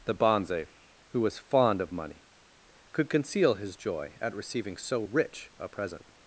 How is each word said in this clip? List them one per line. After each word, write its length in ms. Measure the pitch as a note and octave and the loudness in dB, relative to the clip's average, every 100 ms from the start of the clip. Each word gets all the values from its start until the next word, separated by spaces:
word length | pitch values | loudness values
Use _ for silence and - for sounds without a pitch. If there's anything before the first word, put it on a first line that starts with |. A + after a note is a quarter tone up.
The 100 | - | -4
Bonze, 500 | G2+ A2 G#2+ F2+ E2+ D2+ - - _ _ | 2 4 4 2 -2 -4 -14 -20 _ _
who 120 | B2 | 0
was 160 | G#2+ - | 0 -2
fond 420 | - C3+ A#2+ F#2+ | 2 6 6 4
of 120 | F2 | -2
money, 320 | F2+ D2+ - - _ _ _ - - - | -6 -8 -12 -20 _ _ _ -20 -20 -6
could 180 | - D3 | -2 0
conceal 440 | D#3 C#3+ G3+ D#3+ | 0 0 2 2
his 200 | G2 G2+ | 2 -4
joy 400 | - G#2+ D#2+ D2 - | -6 -4 -4 -6 -6
at 140 | A#2 | -6
receiving 420 | G2+ - B2 G2+ | -6 -6 -6 -6
so 280 | F2 - B2 | -10 -4 -4
rich 500 | G2+ C3 - - - - | 0 0 -2 -6 -18 -14
a 80 | F2+ | -12
present. 460 | - G2 E2 - - | -6 -6 -8 -16 -20